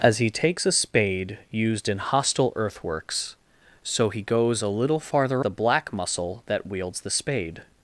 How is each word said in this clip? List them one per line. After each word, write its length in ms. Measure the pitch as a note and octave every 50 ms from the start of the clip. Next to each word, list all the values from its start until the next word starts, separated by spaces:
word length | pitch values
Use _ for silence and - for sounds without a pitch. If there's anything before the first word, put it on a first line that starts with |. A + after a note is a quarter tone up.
| -
As 140 | B2 G#2+
he 140 | - A#2+ A2
takes 340 | - - - D#3+ F3+ - -
a 60 | F#3+
spade 680 | F3 - - - - A#2+ G#2 G2 F#2 F#2 F#2+ F#2+ G#2 - - _
used 360 | - A2 A2 A2+ A2 G#2 -
in 120 | A2 G2+ F#2+
hostile 520 | - - - C3+ C3+ - - - C3+ A#2 -
earthworks, 800 | - A2 G2+ - - - F2+ D#2+ D#2+ - - - - - - - _ _ _ _ _ _ - - _ _
so 260 | - - - A#2 G#2
he 140 | G2+ A2 G2
goes 400 | - A#2 A#2 A#2 A#2 A#2+ A2 G#2+
a 40 |
little 320 | G2+ G2+ G#2+ B2 C#3 D#3 D#3
farther 460 | - - - C#3+ C3+ C3 C3+ B2+
the 100 | B2 G#2
black 420 | F2+ - G#2+ A#2 C3 D#3 - -
muscle 520 | - G2 F2+ - - - F2 F2 F#2 A#2+ _
that 220 | - G#2 G2 -
wields 320 | G2 G2 F#2 F#2 F2+ F2+ -
the 100 | - G2
spade. 520 | - - - - C#3 A#2+ F2 D#2+ E2 - - _ _ _